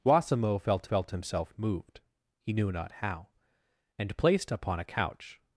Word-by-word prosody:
Wassamo 130 -8 +5
felt 100 -2 +1
felt 95 -3 0
himself 90 -3 -3
moved, 105 -5 -4 0.4
he 110 - -3
knew 105 -2 +2
not 85 +3 -6
how, 95 -2 -5 0.7
and 105 0 -4
placed 180 +5 +5
upon - - -2
a - - -5
couch. - - -4
105 Hz, 150 wpm, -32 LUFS, 95-110 Hz, 0.7 s, Wassamo